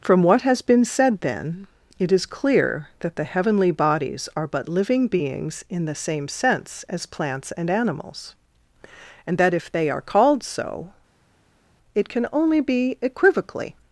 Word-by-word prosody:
From 185 Hz, -2 st, +5 dB
what 195 Hz, +8 st, +6 dB
has 260 Hz, -2 st, +2 dB
been 245 Hz, 0 st, +6 dB
said, 245 Hz, -4 st, +2 dB
then, 170 Hz, +7 st, -5 dB, 0.3 s
it 185 Hz, -1 st, -1 dB
is 190 Hz, -1 st, +4 dB
clear 250 Hz, -, +1 dB
that 170 Hz, -1 st, -6 dB
the 150 Hz, -, -2 dB
heavenly 185 Hz, +3 st, +2 dB
bodies 150 Hz, -4 st, 0 dB
are 155 Hz, +1 st, -3 dB
but 140 Hz, -3 st, -5 dB
living 200 Hz, +10 st, +1 dB
beings 155 Hz, -, -4 dB
in 175 Hz, -3 st, -4 dB
the 155 Hz, -, -5 dB
same 150 Hz, -1 st, -5 dB
sense 255 Hz, -, -1 dB
as 175 Hz, -5 st, -6 dB
plants 135 Hz, -6 st, -6 dB
and 170 Hz, 0 st, -5 dB
animals, 200 Hz, -3 st, -3 dB, 0.9 s
and 175 Hz, +2 st, -2 dB
that 180 Hz, 0 st, +4 dB
if 170 Hz, -, -3 dB
they 160 Hz, -4 st, 0 dB
are -, -, -4 dB
called 250 Hz, +6 st, +4 dB
so, -, -, -8 dB, 1.0 s
it 205 Hz, -1 st, 0 dB
can 240 Hz, -1 st, -1 dB
only 315 Hz, +1 st, +3 dB
be 255 Hz, -3 st, 0 dB
equivocally. 350 Hz, +10 st, +1 dB
185 Hz, 160 wpm, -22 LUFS, 160-245 Hz, 1.0 s, what